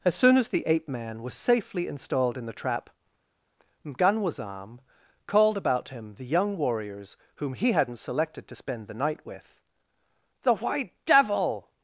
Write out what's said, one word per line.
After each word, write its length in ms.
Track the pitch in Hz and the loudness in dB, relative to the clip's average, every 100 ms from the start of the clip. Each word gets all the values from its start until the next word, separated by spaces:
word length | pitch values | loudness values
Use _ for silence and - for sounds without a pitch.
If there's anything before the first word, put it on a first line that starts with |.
As 120 | 185 | 0
soon 220 | - 254 262 | 4 6 6
as 100 | 233 | 4
the 160 | 175 | -2
ape 220 | - 160 - | 2 0 0
man 340 | 123 113 110 | -6 -6 -6
was 140 | 120 | -8
safely 520 | - - 240 - 180 170 | -4 2 2 2 -6 -6
installed 500 | 143 - 135 127 120 | -8 -2 0 0 -2
in 80 | |
the 80 | 117 | -8
trap, 360 | 110 139 120 - _ _ _ _ _ _ _ _ _ | -6 -4 -4 -6 _ _ _ _ _ _ _ _ _
M'Ganwazam 960 | 151 131 185 220 196 - 104 98 98 120 _ _ _ _ - | -14 0 2 2 -2 -4 -8 -8 -12 -16 _ _ _ _ 0
called 300 | 208 214 202 | 4 4 2
about 340 | 156 127 - | 0 0 -2
him 240 | 127 107 104 | -12 -12 -12
the 60 | |
young 340 | 123 160 208 196 | 0 0 0 -2
warriors 580 | 135 113 104 101 98 - _ - | -2 -2 -4 -10 -14 -18 _ -8
whom 180 | 143 | -6
he 180 | 113 247 | 0 2
hadn't 260 | 185 123 120 | 2 2 -4
selected 500 | - 127 160 - - | -4 -2 -2 -4 -14
to 80 | |
spend 340 | 120 - 117 104 | -10 -8 -8 -8
the 60 | |
night 320 | 107 147 151 117 | -2 -2 -4 -10
with 300 | 92 _ _ _ _ _ _ _ _ _ _ | -14 _ _ _ _ _ _ _ _ _ _
the 120 | 262 202 | 0 0
white 360 | 240 294 226 _ - | 0 -4 -6 _ 4
devil! 640 | 277 220 202 165 107 _ _ | 4 6 0 0 -4 _ _